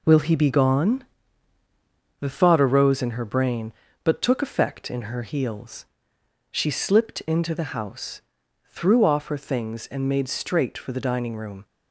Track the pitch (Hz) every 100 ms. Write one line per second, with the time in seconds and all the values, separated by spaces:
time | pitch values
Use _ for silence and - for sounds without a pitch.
0 | - 156 139 156 147 139 131 135 180 262
1 | - _ _ _ _ _ _ _ _ _
2 | _ _ 139 - 180 160 135 139 139 135
3 | 123 117 110 127 131 120 110 - _ _
4 | - 156 - 262 262 - 113 - - 120
5 | 107 123 113 143 127 107 110 - - _
6 | _ _ _ _ _ - 156 - - 202
7 | 220 - - 160 165 156 147 127 104 -
8 | - - _ _ _ _ _ - 175 240
9 | 185 147 - 143 - 127 110 113 - 139
10 | 135 139 131 - - 175 135 - - 123
11 | 127 123 120 110 107 98 - _ _